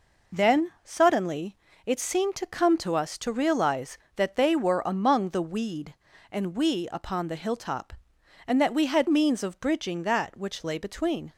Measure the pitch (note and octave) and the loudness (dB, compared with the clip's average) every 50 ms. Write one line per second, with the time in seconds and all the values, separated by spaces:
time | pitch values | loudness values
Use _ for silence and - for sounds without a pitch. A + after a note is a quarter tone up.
0 | _ _ _ _ _ _ - E3+ G3+ G#3+ B3+ D4 E4 F4 - _ _ - - - | _ _ _ _ _ _ 0 4 4 6 6 4 2 0 -6 _ _ -18 2 4
1 | E4 F4 E4 A3 F#3 F3 D3+ D3 E3 G#3 _ _ _ _ _ _ _ - B3+ - | 6 6 6 4 0 -2 -4 -4 -6 -8 _ _ _ _ _ _ _ -4 -4 -4
2 | - - - F4+ G4 G4+ G4 - F#4 - - - F4 E4+ E4+ D#4+ - F#3 E3 D#3 | -4 -2 0 0 0 0 -2 -4 -10 -10 -2 2 4 4 4 4 2 -2 0 0
3 | D3+ D#3 - - - A#3+ A3 A#3+ C#4+ D#4+ D#4+ B3+ E3 D3 C#3 C3 C3 - - _ | -2 -2 -8 -8 -6 -4 -2 0 2 2 2 4 2 2 0 -2 -6 -10 -14 _
4 | _ _ _ - G3 F#3+ - - C4 D#4 E4 D#4 G#3+ F3+ F3+ F3+ - - F#3+ F#3+ | _ _ _ -2 -2 0 2 2 2 4 4 2 2 2 0 2 0 -2 -2 2
5 | G3+ C4 C#4+ A#3+ F#3+ F3+ - F#3 E3+ D#3+ E3+ A3 A3+ A3 F3 D3+ D3 D3 D3 _ | 2 4 4 4 2 0 -2 -4 -4 -2 -4 -6 -4 -4 -6 -8 -10 -12 -16 _
6 | _ _ _ - - _ - G3+ G3+ F3+ E3+ A3 D4+ E4 C4 F3+ F3 - - - | _ _ _ -20 -20 _ -6 -4 -4 -4 -2 0 0 2 2 0 -4 -6 -8 -10
7 | - - F#3+ F3+ E3+ E3 D#3+ D3+ - A3 A3+ A3 - - C#3 B2+ - _ - - | -8 -4 -4 -4 -4 -4 -6 -6 -4 -4 -4 -4 -4 -6 -6 -6 -6 _ -16 -18
8 | _ _ _ _ _ _ _ - - - B3 C4 C#4+ B3 A#3 D4+ D#4 B3+ C#4 D#4 | _ _ _ _ _ _ _ -18 -4 0 2 4 4 2 2 0 0 2 2 2
9 | C#4+ E4+ D4+ D4+ D#4 D4+ B3+ G3+ - F#3+ F3 _ - C4+ D#4+ D#4 - F#3+ F3 E3+ | 2 4 4 4 4 2 2 0 -2 -6 -6 _ -2 -2 -2 -2 -2 -6 -6 -4
10 | E3+ G3+ A#3 A3 D#3 - - - F#3+ G3 - - - D#3+ D#3 D#3+ F3+ G3+ - - | -2 -2 0 -2 -2 -4 -8 -10 -8 -8 -8 -8 -8 -6 -6 -6 -8 -10 -6 -4
11 | D#4 F4 D#4+ F3 D#3 D#3 _ | -2 -2 -2 -4 -8 -12 _